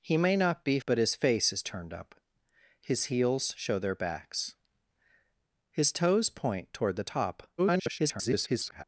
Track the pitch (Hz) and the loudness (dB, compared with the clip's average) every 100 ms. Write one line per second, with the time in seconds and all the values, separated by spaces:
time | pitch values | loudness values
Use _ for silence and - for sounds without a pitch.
0 | - 160 180 196 180 160 - 139 - 117 | 0 2 4 4 2 2 0 0 2 2
1 | 113 - 139 113 - 87 - 95 85 85 | 2 2 2 4 0 -2 -8 -10 -10 -12
2 | - - _ _ _ _ _ _ - 127 | -14 -20 _ _ _ _ _ _ -4 -4
3 | - 123 123 135 - - - 101 95 95 | 0 2 2 2 -4 -6 -2 -2 -2 -2
4 | 90 80 - - - - _ _ _ _ | -4 -6 -8 -8 -8 -12 _ _ _ _
5 | _ _ _ _ _ _ _ - 147 - | _ _ _ _ _ _ _ 0 0 2
6 | 175 202 220 - 131 95 - - 110 90 | 2 4 0 -2 -2 -2 -6 -2 -2 0
7 | 101 - 95 - - - 190 185 - - | -4 -2 -4 -6 -16 0 2 2 0 -2
8 | 156 104 104 107 - 117 - - | -2 -2 -2 -2 0 -2 -4 -12